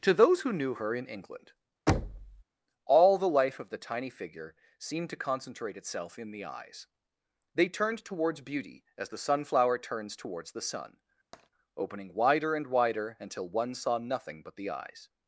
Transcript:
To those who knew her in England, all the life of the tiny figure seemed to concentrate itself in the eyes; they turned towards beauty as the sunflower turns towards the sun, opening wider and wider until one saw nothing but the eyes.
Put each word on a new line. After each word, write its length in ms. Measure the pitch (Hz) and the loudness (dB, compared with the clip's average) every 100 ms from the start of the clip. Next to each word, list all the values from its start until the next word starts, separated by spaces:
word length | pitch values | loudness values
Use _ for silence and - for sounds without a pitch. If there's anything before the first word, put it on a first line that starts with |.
To 140 | - | 4
those 260 | 185 262 359 | 8 8 6
who 100 | 269 | 2
knew 220 | 185 135 | -2 -2
her 200 | 113 107 | -2 -2
in 100 | 120 | -4
England, 460 | 131 107 - - - _ _ _ - - - - - - _ _ _ _ | -6 -12 -12 -16 -18 _ _ _ 2 2 0 -12 -16 -20 _ _ _ _
all 320 | - 147 185 190 | 4 8 10 8
the 120 | 190 | 4
life 300 | 143 131 - | 4 4 -2
of 120 | 107 | -10
the 80 | 107 | -10
tiny 320 | - 120 131 | -6 -6 -6
figure 440 | - 87 80 80 _ _ _ | -8 -12 -10 -16 _ _ _
seemed 320 | - 160 170 | -8 -6 -6
to 80 | - | -6
concentrate 640 | - 131 131 117 113 95 | -4 -4 -6 -8 -8 -8
itself 400 | - 98 85 - | -8 -8 -8 -10
in 120 | 110 | -12
the 140 | 104 | -10
eyes; 440 | 90 62 - - - _ _ _ _ _ _ | -10 -12 -14 -18 -20 _ _ _ _ _ _
they 140 | - 180 | 0 0
turned 340 | - 214 226 | 2 -2 -2
towards 380 | - 180 165 151 | -8 -2 -2 -2
beauty 420 | 131 143 92 62 _ - | -6 -8 -8 -18 _ -12
as 100 | 98 | -10
the 160 | 107 | -6
sunflower 560 | - 143 147 139 123 123 | 0 0 2 4 4 2
turns 380 | - 117 107 - | -4 -8 -8 -12
towards 340 | 117 85 82 | -10 -10 -10
the 100 | 113 | -10
sun, 380 | - 95 55 _ _ _ _ - _ _ _ - | -8 -8 -10 _ _ _ _ -20 _ _ _ -8
opening 400 | 95 101 95 87 | -6 -6 -8 2
wider 400 | 123 156 156 151 | 4 4 2 -4
and 100 | 135 | 0
wider 500 | 127 120 107 107 110 | 2 4 2 -6 -10
until 280 | 101 - 90 | -12 -8 -4
one 280 | 104 120 123 | -2 -2 -4
saw 240 | 131 117 | -2 -2
nothing 420 | 120 131 - 78 | -2 -6 -6 -14
but 140 | 80 - | -16 -10
the 140 | 98 | -8
eyes. 400 | 69 - - - _ | -8 -10 -18 -20 _